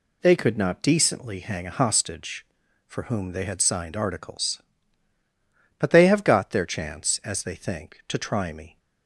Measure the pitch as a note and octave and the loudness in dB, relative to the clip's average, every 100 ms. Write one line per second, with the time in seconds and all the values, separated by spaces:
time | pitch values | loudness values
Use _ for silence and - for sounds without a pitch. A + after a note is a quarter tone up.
0 | _ _ F3+ F3 A#2+ A2+ F#2+ F#2 - D#3 | _ _ 4 4 2 0 -4 -2 0 2
1 | - - B2+ F#2+ - F#2 F2+ - A#2+ - | 2 -2 -10 -10 -8 -8 -8 0 2 2
2 | - E2 - - _ _ _ _ _ - | -2 -10 -12 -14 _ _ _ _ _ -12
3 | - A2 F#2 F2+ G2 F#2 - F#2+ E2 G2+ | -6 -6 -4 -6 -6 -2 -2 -2 -6 -4
4 | G#2+ F2 - - - - _ _ _ _ | -4 -4 -12 -6 -6 -6 _ _ _ _
5 | _ _ _ _ _ _ _ _ C#3 E3+ | _ _ _ _ _ _ _ _ 6 8
6 | F3+ G#3 G3 A2 - A2 E2+ - D2+ D2+ | 8 6 4 4 4 -2 -2 -6 -8 -6
7 | - - A2+ F#2+ - E2 - E2 D#2+ - | -4 -4 -4 -6 -8 -8 -6 -8 -10 -20
8 | - C3 - A2 F2 D#2 D#2 _ _ _ | -8 -8 -4 -4 -4 -8 -16 _ _ _